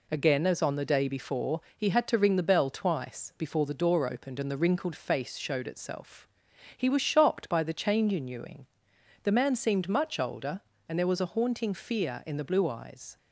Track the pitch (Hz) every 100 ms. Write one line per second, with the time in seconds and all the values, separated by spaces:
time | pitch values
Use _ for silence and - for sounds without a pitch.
0 | _ 151 156 143 180 170 151 143 143 143
1 | 139 135 - 131 123 160 - _ 208 208
2 | 240 214 202 190 165 185 135 - 185 147
3 | 123 - - _ 156 160 143 139 175 175
4 | 127 127 - 127 139 139 170 180 180 151
5 | - 147 123 - - 135 123 - - -
6 | - - - _ _ _ - - 254 269
7 | - 311 302 - - 170 156 160 - 220
8 | 214 190 127 123 - - 127 _ _ _
9 | _ _ - 214 277 247 226 202 175 226
10 | 311 - 127 120 135 185 _ _ - 165
11 | 180 185 180 226 247 233 214 190 - 226
12 | 151 123 - 147 147 180 170 117 - -
13 | - - _